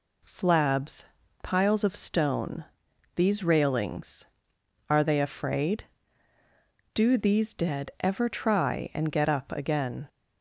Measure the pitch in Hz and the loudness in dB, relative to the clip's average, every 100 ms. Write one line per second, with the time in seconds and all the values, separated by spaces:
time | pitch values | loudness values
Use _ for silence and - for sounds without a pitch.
0 | _ _ - - 180 165 147 135 139 - | _ _ -18 -2 2 4 4 0 -2 -12
1 | - _ _ _ - 185 202 214 202 - | -18 _ _ _ -4 0 2 2 0 -2
2 | - 175 147 123 - - - _ _ _ | -2 0 2 0 -2 -8 -12 _ _ _
3 | _ - 185 202 175 160 143 127 101 - | _ 0 0 2 2 2 2 0 -2 -6
4 | - - - _ _ _ _ _ _ 151 | -10 -12 -14 _ _ _ _ _ _ 2
5 | 151 147 143 - 135 139 151 220 - _ | 2 2 0 -4 -4 -2 0 -2 -8 _
6 | _ _ _ _ _ _ _ _ _ - | _ _ _ _ _ _ _ _ _ 0
7 | 226 254 202 208 214 - 170 139 - _ | 2 4 4 2 0 -2 -2 -2 -6 _
8 | 185 196 240 - 226 202 135 113 - - | -2 0 -4 -2 0 2 0 -2 -6 -2
9 | 156 151 147 143 - - 139 151 127 123 | -2 0 0 0 -4 -6 -2 -2 -2 -6
10 | 143 _ _ _ | -12 _ _ _